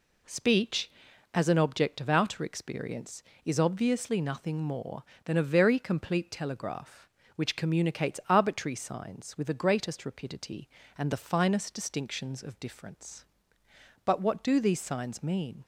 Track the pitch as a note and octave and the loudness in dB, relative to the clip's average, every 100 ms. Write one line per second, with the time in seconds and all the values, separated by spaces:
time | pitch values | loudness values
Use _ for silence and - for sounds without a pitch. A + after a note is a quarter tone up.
0 | _ _ - - A#3+ G#3 A#3 - - - | _ _ -14 -2 4 4 2 -4 -6 -14
1 | - - _ F3 D#3+ E3 D#3 C3 D3+ - | -20 -20 _ 0 4 4 4 2 -2 0
2 | C3+ D#3 G#3 - D#3+ - - - B2 B2 | 2 2 2 -4 -8 -8 -10 -8 -6 -8
3 | - - _ - - C#3+ E3 F#3+ A#3+ B3 | -10 -16 _ -8 -2 2 2 4 0 0
4 | - A3 C#3+ C3+ E3 D#3 D3+ C3+ - - | -2 -2 -2 -4 -4 -4 -4 -4 -6 -10
5 | - - - E3 C#3+ E3+ G3 B3+ - E3 | -14 -14 -2 0 4 6 6 4 0 -2
6 | - F3 E3+ - D3 C3 G2+ - - - | 0 -2 -2 -8 -6 -6 -8 -8 -12 -20
7 | _ _ _ - D#3 - D#3+ E3 E3 - | _ _ _ -4 -4 0 0 2 2 0
8 | D3+ - - F#3+ G#3 - D3+ B2 - - | -2 -2 6 6 6 -2 -6 -6 -8 -10
9 | - F#2 - - C#3+ C3+ F3+ G#3 - - | -10 -14 -14 -6 -4 0 2 2 0 -8
10 | C#3 - C3 C#3+ - - D3 - - - | -10 -10 -12 -10 -10 -12 -12 -20 -20 -4
11 | C#3+ C3+ - E3+ F#3 G3+ - - - D3 | -2 -2 0 2 4 2 -2 -10 -6 -6
12 | C#3 - C3 C3 D3 A#2+ B2 - - D#3 | -6 -8 -8 -8 -10 -10 -12 -12 -18 -16
13 | - - _ _ _ _ _ - - _ | -18 -18 _ _ _ _ _ -20 -20 _
14 | - F#3 F#3+ - B3+ C#4 G#3+ F3 - B2+ | 0 2 2 0 2 4 4 2 -2 -4
15 | B2 A2+ D3 F#3 C#3+ - | -4 -6 -2 -2 -4 -10